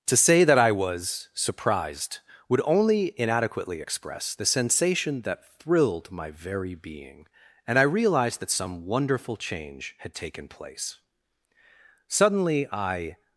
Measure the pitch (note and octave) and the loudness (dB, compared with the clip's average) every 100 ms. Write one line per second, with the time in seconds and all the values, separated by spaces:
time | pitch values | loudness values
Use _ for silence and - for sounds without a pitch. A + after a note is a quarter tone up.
0 | - B2 - E3+ E3 C3 A#2 G2+ F#2 F2 | 2 4 6 6 8 6 6 2 0 -2
1 | F#2 - - - - - - G2 D2+ D2 | -6 -10 -12 -6 -6 -2 0 0 -2 -8
2 | - - _ - _ B2 - F3+ A3 G#3+ | -10 -12 _ -20 _ 0 2 2 4 2
3 | F#3 - A#2 A#2 A2+ - F2+ E2 - - | 0 -2 0 2 0 -4 -6 -8 -8 -8
4 | - - - - G2+ C3+ A#2+ - F3 F3+ | -8 -10 -10 -4 0 0 2 2 2 0
5 | D#3+ C3+ G2+ F2+ _ _ D3+ E3+ C3 E2+ | -2 -4 -4 -6 _ _ 2 4 4 0
6 | - F2+ D#2 D#2 F2 G2 F#2 F2 D#2+ D2+ | -8 -10 -10 -10 -8 -6 -6 -8 -14 -14
7 | C#2 C#2 D2+ _ _ _ - B2 C#3 G3 | -16 -20 -20 _ _ _ 0 2 4 2
8 | A#3 D3+ A#2+ - - - F#2 F2+ F2 A#2+ | 2 2 0 -4 -4 -4 -4 -8 -2 -2
9 | C#3 C3 - A2 - E2+ D2 C#2 - _ | 0 -2 -4 -8 -8 -8 -10 -12 -16 _
10 | F2 - E2 - D2 - D2 - - - | -14 -10 -12 -12 -16 -16 -16 -10 -12 -12
11 | _ _ _ _ _ _ _ _ - _ | _ _ _ _ _ _ _ _ -20 _
12 | _ - G3+ G3 F3 D3 C#3 G#2 G2 F2+ | _ 4 4 4 0 0 -2 -4 -4 -4
13 | E2 D#2 _ | -6 -12 _